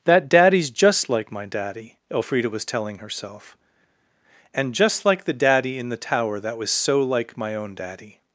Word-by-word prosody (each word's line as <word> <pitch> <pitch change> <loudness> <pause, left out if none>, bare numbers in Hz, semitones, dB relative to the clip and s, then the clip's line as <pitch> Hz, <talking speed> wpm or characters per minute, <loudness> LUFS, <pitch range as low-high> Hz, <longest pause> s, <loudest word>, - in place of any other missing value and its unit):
"That 170 -4 +5
daddy's 175 -3 +6
just 195 - +4
like 115 -4 -2
my 105 -1 -9
daddy," 100 +3 -9
Elfrida 120 0 -1
was 110 0 -7
telling 105 -4 -5
herself; 105 -1 -12 1.0
"and 135 -2 -2
just 215 - +2
like 195 -1 +2
the 165 - -2
daddy 130 0 +2
in 120 -1 -8
the 115 - -6
Tower 110 -3 -3
that 110 +3 -7
was 110 -2 -4
so 140 -1 +2
like 125 -3 -3
my 110 -1 -6
own 105 -2 -9
daddy." 95 +3 -14
120 Hz, 180 wpm, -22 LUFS, 105-135 Hz, 1.0 s, daddy's